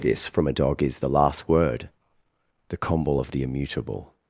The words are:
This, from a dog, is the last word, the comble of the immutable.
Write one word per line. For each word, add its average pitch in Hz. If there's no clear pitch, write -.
This, 58
from 80
a 67
dog, 71
is 67
the 67
last 71
word, 80
the -
comble 73
of -
the 67
immutable. 64